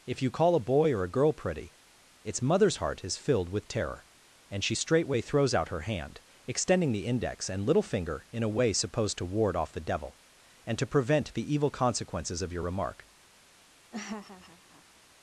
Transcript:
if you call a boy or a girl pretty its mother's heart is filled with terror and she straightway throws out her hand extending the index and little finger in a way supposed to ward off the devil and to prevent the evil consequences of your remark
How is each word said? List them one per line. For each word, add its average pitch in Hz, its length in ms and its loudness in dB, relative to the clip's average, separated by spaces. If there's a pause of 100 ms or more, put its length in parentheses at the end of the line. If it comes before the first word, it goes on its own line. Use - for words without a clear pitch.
if 127 160 -4
you 127 80 2
call 170 240 4
a 120 140 0
boy 151 240 4
or 98 100 0
a 90 80 -4
girl 139 200 4
pretty - 440 -8 (480)
its - 180 -6
mother's 180 360 4
heart 73 260 -2
is 92 140 -6
filled 95 320 0
with 104 180 -4
terror 73 400 -4 (420)
and 98 140 -4
she - 100 -2
straightway 139 480 2
throws 139 340 2
out 82 140 0
her 82 140 -6
hand 82 400 -6 (260)
extending 160 460 2
the 98 100 -2
index 95 460 -2
and 98 160 -2
little 175 160 4
finger 82 500 -4
in 113 100 -4
a 113 60 0
way 110 240 2
supposed 104 460 0
to - 80 -4
ward 95 320 2
off 80 160 -2
the 92 60 -6
devil 78 380 -4 (480)
and 113 120 -2
to 127 80 0
prevent 139 480 2
the 113 200 -2
evil 147 160 2
consequences 95 720 -2
of 87 120 -4
your 85 100 -4
remark 87 480 -4 (2250)